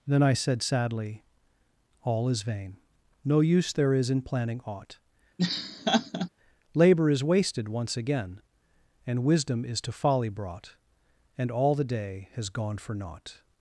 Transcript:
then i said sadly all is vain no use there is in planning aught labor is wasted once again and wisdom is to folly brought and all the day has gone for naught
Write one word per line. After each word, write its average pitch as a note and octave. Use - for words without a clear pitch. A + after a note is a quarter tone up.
then C#3+
i C#3
said B2
sadly A2+
all A#2
is A#2+
vain G2
no D3
use E3
there C#3
is B2+
in C3
planning A#2+
aught G2+
labor E3
is C3+
wasted D3+
once A#2
again A2+
and B2
wisdom C3
is A#2
to A2+
folly B2+
brought G2
and B2
all C3+
the D3
day G2+
has G#2+
gone G#2+
for G#2+
naught -